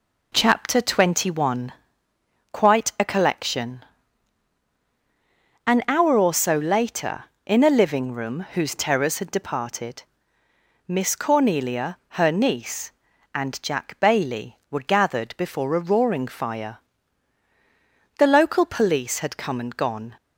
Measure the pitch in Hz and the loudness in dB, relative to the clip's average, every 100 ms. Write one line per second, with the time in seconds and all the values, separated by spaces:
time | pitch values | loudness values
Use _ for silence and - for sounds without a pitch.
0 | _ _ _ - 226 - - 247 233 - | _ _ _ 0 2 0 0 -2 0 2
1 | 180 170 185 160 139 123 123 - _ _ | 2 2 -4 -2 -2 -2 -8 -14 _ _
2 | _ _ _ _ _ - 214 220 - - | _ _ _ _ _ 2 4 4 0 -4
3 | 196 196 165 - - 135 120 127 - _ | -2 2 2 0 -6 -6 -6 -10 -18 _
4 | _ _ _ _ _ _ _ _ _ _ | _ _ _ _ _ _ _ _ _ _
5 | _ _ _ _ _ _ - 240 233 294 | _ _ _ _ _ _ 2 2 2 2
6 | 339 240 180 165 - 156 156 208 233 - | 4 4 4 2 0 0 2 0 0 -4
7 | - - - _ - 226 302 269 175 143 | -8 -8 -14 _ 0 4 6 6 4 2
8 | 127 120 113 139 185 180 151 - - 135 | -4 -6 -6 -8 -6 -4 -4 -4 0 0
9 | 143 - 175 190 - 139 117 - 120 - | 0 -2 -6 -6 -6 -8 -8 -10 -12 -14
10 | _ _ _ _ _ _ _ _ - 185 | _ _ _ _ _ _ _ _ -6 -4
11 | 185 - - 294 262 151 127 123 143 185 | -4 -4 2 4 4 0 -2 -6 -6 -10
12 | _ - 165 170 262 127 113 - - _ | _ 0 2 2 0 -2 -8 -12 -12 _
13 | _ _ _ 139 135 - - 147 - - | _ _ _ -6 -6 -8 -6 -6 -8 0
14 | 196 226 143 117 120 _ _ 143 - 202 | 2 2 0 -6 -10 _ _ -8 0 2
15 | 196 123 117 - 175 - 135 165 170 208 | 2 -2 -6 -8 -6 -4 -2 -4 0 0
16 | 247 156 127 - 120 113 107 117 _ _ | 2 -2 -6 -6 -6 -6 -10 -14 _ _
17 | _ _ _ _ _ _ _ _ _ _ | _ _ _ _ _ _ _ _ _ _
18 | _ - 285 277 320 - 339 - 208 147 | _ 0 4 6 4 2 0 0 0 0
19 | 120 - 151 - - 127 120 - 131 110 | -2 -6 -6 -8 -6 -6 -8 -4 -4 -4
20 | 117 - _ | -12 -16 _